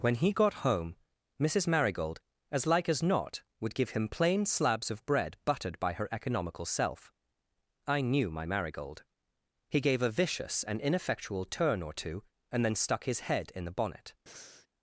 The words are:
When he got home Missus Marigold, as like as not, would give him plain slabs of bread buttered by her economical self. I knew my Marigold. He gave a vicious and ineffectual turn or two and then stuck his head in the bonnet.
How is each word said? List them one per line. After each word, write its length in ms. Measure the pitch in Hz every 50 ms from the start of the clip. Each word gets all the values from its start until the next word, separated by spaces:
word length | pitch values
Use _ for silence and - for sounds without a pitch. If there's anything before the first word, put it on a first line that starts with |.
When 140 | - 120 120
he 160 | 117 156 196
got 340 | 202 - 214 208 - - -
home 300 | 135 110 87 82 85 82 _ _ _ _ _ _ _ _
Missus 300 | - 139 156 - - 165
Marigold, 540 | 170 165 156 135 107 87 - 80 80 80 - _ _ _ _ _ _
as 140 | 147 139 -
like 240 | 156 165 180 175 -
as 140 | 156 - 165
not, 400 | 175 190 123 73 - - - _ _ _ _
would 160 | 110 113 -
give 160 | - 127 -
him 180 | - 110 110 107
plain 380 | - - 170 170 185 202 208
slabs 420 | - - - 160 127 113 113 - -
of 160 | 110 101 _
bread 320 | - 143 131 92 78 - _ _
buttered 340 | - 143 - - 92 80 -
by 140 | - 90 85
her 160 | - 107 -
economical 540 | 117 107 - 127 123 101 87 85 - - 87
self. 460 | - - - 127 85 65 - - - _ _ _ _ _ _ _ _ _ _ _ _ _ _ _
I 160 | - 143 143
knew 300 | 135 120 131 143 120 85
my 160 | 80 78 80
Marigold. 560 | 82 95 101 90 80 78 78 71 69 76 - - _ _ _ _ _ _ _ _ _ _ _ _ _
He 100 | - 147
gave 220 | 127 143 131 120
a 80 | 123 117
vicious 540 | 113 170 180 - - - - - - - -
and 180 | 110 107 110
ineffectual 640 | - 143 170 180 - - 113 - - - 104 92 92
turn 380 | - - - 170 151 117 95 85
or 100 | 76 -
two 300 | - - 82 78 101 - _ _ _ _ _
and 140 | - 123 117
then 100 | 113 110
stuck 280 | - - - 120 107 -
his 180 | 131 120 -
head 300 | - - 151 110 82 - -
in 120 | 92 87
the 60 | 87
bonnet. 440 | 92 - 113 98 - - _ - - _ _ - - - - - - - _ _ _ _